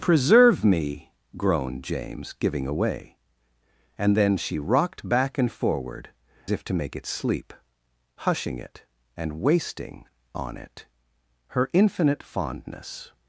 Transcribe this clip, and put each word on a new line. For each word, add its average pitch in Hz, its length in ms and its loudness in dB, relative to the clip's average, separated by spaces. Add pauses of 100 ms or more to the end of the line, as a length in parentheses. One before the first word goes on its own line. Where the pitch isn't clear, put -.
"Preserve 170 640 6
me!" 78 480 2 (240)
groaned 69 460 0
James, 60 500 -8
giving 71 340 -2
away. 76 500 -4 (800)
And 101 200 2
then 101 180 4
she 82 240 -4
rocked 113 480 0
back 127 300 0
and 123 140 0
forward, 64 580 -4 (420)
if 98 140 -2
to 92 100 -2
make 76 220 -4
it 71 100 -10
sleep, - 460 -4 (640)
hushing 80 420 -2
it, - 240 -16 (340)
and 80 240 -6
wasting 113 680 -2 (280)
on 58 220 -6
it - 300 -16 (680)
her 131 180 0
infinite 175 480 4
fondness. - 920 -8 (160)